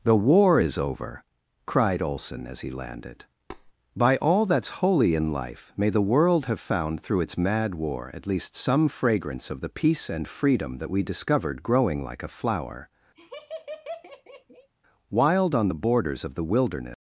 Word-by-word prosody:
"The 115 -1 +6
war 170 - +6
is 75 -6 +1
over," 70 -2 -6 0.4
cried - - +1
Olson 70 -3 -6
as 65 - -9
he 65 - -8
landed. - - -12 0.7
By 130 +2 +4
all 190 +8 +3
that's 180 0 -1
holy 160 - +4
in 80 0 -1
life 60 -4 -8
may 105 +1 +2
the 105 0 +2
world 150 - +3
have 115 - -2
found 80 -2 -3
through - - -1
its - - -5
mad 105 +2 0
war 70 -5 -6
at - - -13
least 95 -3 -3
some 150 +4 +2
fragrance 95 - -2
of 65 - -8
the - - -7
peace 160 0 0
and - - -5
freedom 120 - -1
that - - -8
we 95 +1 0
discovered 70 -4 -2
growing 120 - +1
like 60 -2 -10
a - - -10
flower, - - -5 2.2
wild 185 -5 +3
on 110 -5 +2
the 80 -5 -4
borders 115 - 0
of 65 - -8
the 85 - -4
wilderness... 80 - -1
100 Hz, 165 wpm, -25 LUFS, -, 2.2 s, The